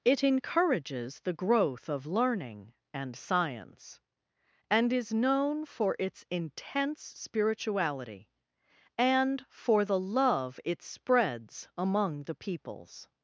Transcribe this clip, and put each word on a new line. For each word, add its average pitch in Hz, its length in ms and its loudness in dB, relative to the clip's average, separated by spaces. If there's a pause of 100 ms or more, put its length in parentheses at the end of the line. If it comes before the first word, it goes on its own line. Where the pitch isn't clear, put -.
It 269 200 4
encourages 254 960 0
the 180 140 -4
growth 185 540 0
of 139 200 -4
learning 156 680 -2 (180)
and 135 240 -6
science 143 840 -4 (680)
and 233 240 4
is 247 220 -2
known 269 520 2
for - 340 0
its - 320 -6
intense 277 720 -4
Spirituality 160 1300 -4 (680)
and 262 520 2
for 214 340 4
the 190 160 2
love 190 640 0
it 170 180 -2
spreads 143 840 -2 (100)
among 185 460 0
the 160 120 -8
peoples. 107 720 -10 (140)